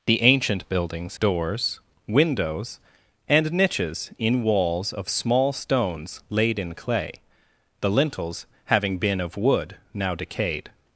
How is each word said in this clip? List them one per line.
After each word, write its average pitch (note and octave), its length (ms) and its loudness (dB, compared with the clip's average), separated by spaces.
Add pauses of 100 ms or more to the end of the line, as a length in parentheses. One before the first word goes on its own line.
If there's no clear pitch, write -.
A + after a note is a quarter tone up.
The A2+ 160 4
ancient A#2+ 460 4
buildings E2+ 520 -4
doors, F#2 600 -2 (280)
windows, G#2 720 0 (480)
and D#3 240 4
niches G#2 680 0
in A#2 260 2
walls F#2+ 500 2
of G2 160 -6
small C3 420 2
stones F#2 760 -2
laid G#2+ 280 2
in F2 160 -4
clay, F2 380 -4 (720)
the G2+ 80 2
lintels G2+ 560 -2 (200)
having G2 320 2
been G2 220 0
of F2 160 -6
wood, G#2 400 0 (160)
now F#2+ 220 -2
decayed. F2+ 560 -4 (240)